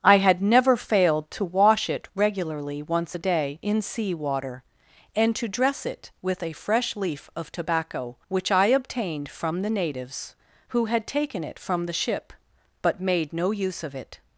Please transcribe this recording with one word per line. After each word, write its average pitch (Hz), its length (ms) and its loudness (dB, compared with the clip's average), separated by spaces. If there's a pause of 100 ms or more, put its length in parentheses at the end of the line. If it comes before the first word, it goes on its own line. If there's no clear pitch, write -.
I 196 140 8
had 190 240 4
never 240 360 6
failed 170 540 2
to - 140 -2
wash 196 420 4
it 147 280 -4
regularly 160 680 -2
once 165 340 -2
a 175 60 -6
day 160 420 0
in 208 200 0
sea 202 340 -4
water, 135 480 -4 (500)
and 226 220 2
to 226 140 -4
dress 254 360 -2
it - 360 -8
with 185 200 -2
a 165 120 -6
fresh 226 420 -2
leaf 185 400 -6
of 165 160 -8
tobacco, 160 680 -4 (120)
which 185 220 -2
I 196 160 4
obtained 208 600 -2
from 170 320 -4
the 208 100 -2
natives, 139 640 -6 (340)
who 233 160 0
had 220 220 -2
taken 285 360 -2
it - 160 -8
from 175 280 -2
the 170 60 -6
ship, - 400 -4 (480)
but 175 200 2
made 175 320 0
no 170 180 0
use 196 320 -4
of 143 100 -8
it. - 280 -12 (160)